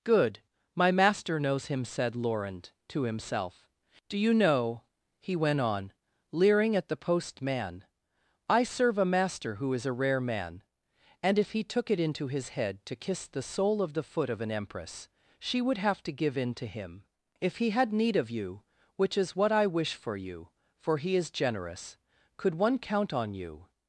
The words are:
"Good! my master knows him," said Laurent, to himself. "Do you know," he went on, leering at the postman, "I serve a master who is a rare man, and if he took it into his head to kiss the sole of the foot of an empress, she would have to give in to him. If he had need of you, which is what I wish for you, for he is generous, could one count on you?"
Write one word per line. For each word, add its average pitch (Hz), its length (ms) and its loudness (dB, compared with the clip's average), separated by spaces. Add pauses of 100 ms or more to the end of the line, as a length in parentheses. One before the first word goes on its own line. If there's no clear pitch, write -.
"Good! 160 380 4 (340)
my 180 160 4
master 185 500 4
knows 139 240 0
him," 131 180 -2
said 120 320 -2
Laurent, 104 560 -4 (160)
to 151 140 -2
himself. 110 640 -4 (400)
"Do 202 100 -4
you 220 160 4
know," 131 500 4 (360)
he 185 160 -4
went 151 240 2
on, 101 320 0 (400)
leering 208 420 4
at 185 140 0
the 156 80 -2
postman, 131 880 -2 (640)
"I 233 160 4
serve 240 340 2
a 185 140 2
master 180 440 0
who 131 180 -2
is 123 120 -2
a 123 140 -2
rare 135 220 2
man, 98 420 -4 (580)
and 196 160 4
if 208 140 0
he 220 140 -2
took 240 260 -4
it 175 80 2
into 156 280 0
his 131 220 -4
head 101 360 -4
to 135 100 -8
kiss - 320 -6
the 135 140 -6
sole 202 400 0
of 156 120 -2
the 156 100 -2
foot 135 260 -4
of 107 100 -4
an 110 120 -4
empress, 101 580 -8 (280)
she - 240 -2
would 240 180 0
have 196 240 0
to 156 100 -6
give 139 240 0
in 123 180 -2
to 123 120 -8
him. 95 380 -10 (360)
If 180 160 -2
he 233 140 2
had 233 200 2
need 220 240 2
of 123 140 2
you, 101 340 -6 (320)
which 190 220 0
is 185 180 -2
what 208 160 2
I 214 160 4
wish 165 280 0
for 107 200 -6
you, 90 320 -10 (300)
for 160 180 0
he 180 220 0
is 170 120 0
generous, 98 680 -4 (400)
could 170 180 0
one 226 240 2
count 208 320 -2
on 113 220 -2
you?" 85 340 -10 (200)